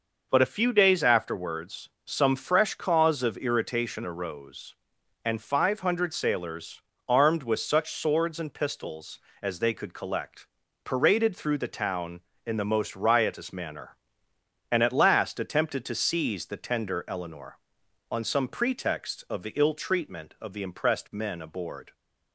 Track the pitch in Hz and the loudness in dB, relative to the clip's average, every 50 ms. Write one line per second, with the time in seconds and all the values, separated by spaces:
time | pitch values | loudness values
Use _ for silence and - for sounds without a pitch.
0 | _ _ _ _ _ _ - 127 131 - - - 226 247 226 202 196 190 185 165 | _ _ _ _ _ _ 4 4 4 4 2 0 0 4 6 6 6 6 6 4
1 | 151 123 120 113 - - 113 92 90 85 82 80 85 90 - - - _ _ _ | 6 6 6 4 4 0 -6 -4 -2 -4 -4 -6 -6 -8 -12 -14 -16 _ _ _
2 | _ - - - 143 135 135 131 - - 180 185 214 202 - - - 196 170 160 | _ -10 0 2 4 4 4 0 0 2 4 4 4 2 -2 -6 -2 2 4 4
3 | 160 160 156 127 127 117 98 - 127 123 120 117 104 - - 120 120 117 - 107 | 4 4 4 2 0 -2 -2 -2 -2 0 0 0 0 0 -2 -2 -2 -2 -6 -8
4 | 92 90 85 85 90 82 76 71 69 69 67 - - - - _ _ _ _ _ | -8 -8 -6 -6 -6 -6 -6 -10 -12 -16 -16 -16 -18 -18 -20 _ _ _ _ _
5 | _ _ _ _ _ 117 113 113 - - 143 143 170 190 208 208 185 180 175 170 | _ _ _ _ _ -4 -4 -4 -4 -2 0 2 2 0 0 0 -2 -2 0 0
6 | 180 165 - - - 117 104 92 87 82 80 85 82 - - - _ _ _ _ | -2 -4 -4 -2 0 0 0 0 -2 -6 -8 -8 -10 -14 -18 -20 _ _ _ _
7 | _ - 123 131 143 156 165 160 131 117 110 104 - - 151 156 160 - - - | _ 2 4 6 6 6 4 2 0 0 0 0 0 2 2 2 0 0 -10 -2
8 | - 156 147 160 165 170 156 170 160 147 _ - 151 139 - - - 87 78 80 | 0 2 2 2 0 0 -2 -6 -8 -8 _ -2 -2 -2 -2 -6 -8 -8 -8 -10
9 | 78 - - - _ _ _ _ - 101 90 85 113 117 110 - 110 90 _ - | -12 -14 -16 -18 _ _ _ _ -4 -4 -2 2 0 0 0 0 -8 -10 _ -8
10 | 98 92 95 82 71 - _ - - _ _ _ _ _ _ _ _ - 131 127 | -6 -4 -2 -4 -4 -6 _ -20 -20 _ _ _ _ _ _ _ _ -4 0 4
11 | 131 170 202 220 226 220 180 - - 151 147 135 131 - - - 113 101 92 90 | 4 4 4 4 2 0 0 -2 0 0 0 0 0 -4 -2 -2 -2 -2 0 -2
12 | 87 85 87 85 _ _ _ _ _ 117 113 110 101 107 110 107 101 - - 92 | -4 -6 -8 -12 _ _ _ _ _ -4 -2 -2 0 2 2 0 0 -2 -6 0
13 | 101 110 120 120 113 101 - - 82 - - 92 87 78 76 76 - - - _ | 4 4 6 6 4 2 -2 -6 -12 -10 -8 -8 -8 -8 -10 -12 -14 -16 -20 _
14 | _ _ _ _ _ _ _ _ _ _ _ _ _ _ 120 117 117 120 123 135 | _ _ _ _ _ _ _ _ _ _ _ _ _ _ 2 2 2 2 4 4
15 | 170 196 170 120 98 - - - 110 - - 151 160 160 - 135 117 - 117 - | 6 6 6 4 2 0 -2 -6 -6 0 0 0 0 0 -4 -6 -6 -4 -6 -2
16 | - - - 170 156 123 104 90 - _ 98 92 - - 123 113 110 95 92 90 | -2 -2 -2 -2 -2 -2 -4 -6 -6 _ -10 -10 -4 -4 -2 -2 -2 -2 -4 -4
17 | - - 101 92 90 82 80 73 67 - - _ _ _ _ _ _ _ _ _ | -4 -6 -6 -6 -6 -8 -10 -12 -14 -16 -16 _ _ _ _ _ _ _ _ _
18 | _ _ 117 117 113 - - 139 131 120 - - 233 262 247 - - 107 85 - | _ _ -4 -4 -4 -2 -2 -2 -2 -2 -4 -4 -2 -2 -2 -2 -2 -2 -2 -2
19 | - - - - - _ 110 95 90 110 - 147 147 156 151 - - - 185 185 | -4 -10 -12 -12 -8 _ -6 -6 -6 -6 0 2 2 2 2 -2 -4 -2 -2 -2
20 | 151 - 92 82 80 82 - _ 113 104 92 104 98 95 90 - - 123 113 - | -2 -6 -10 -12 -12 -12 -14 _ -12 -8 -6 -6 -6 -6 -6 0 0 0 0 0
21 | - _ - 104 110 104 90 85 80 80 - 95 87 82 73 69 65 - _ _ | -4 _ -6 -4 -4 -4 -4 -6 -10 -8 -8 -6 -6 -6 -8 -10 -14 -18 _ _
22 | _ _ _ _ _ _ | _ _ _ _ _ _